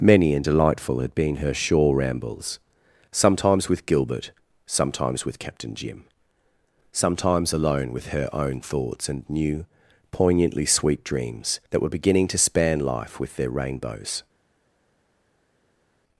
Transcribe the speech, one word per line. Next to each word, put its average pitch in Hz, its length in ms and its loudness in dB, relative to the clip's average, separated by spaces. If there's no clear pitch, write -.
Many 95 300 8
and 71 100 0
delightful 76 600 2
had 62 160 -4
been 76 220 -2
her 73 140 -2
shore 73 440 2
rambles, 62 640 -6
sometimes 98 580 2
with 90 160 0
Gilbert, 65 460 -2
sometimes 67 600 -2
with 64 160 -8
Captain - 340 -12
Jim, - 300 -12
sometimes 87 600 0
alone 71 400 0
with - 180 -10
her 73 220 -4
own 67 280 -4
thoughts - 480 -6
and 69 200 -8
new, 76 380 -2
poignantly 87 540 2
sweet - 360 2
dreams 58 560 -6
that - 120 0
were 80 80 -2
beginning 95 380 2
to 90 100 -6
span 82 440 2
life 62 380 -4
with - 180 -8
their 64 120 -2
rainbows. 62 760 -6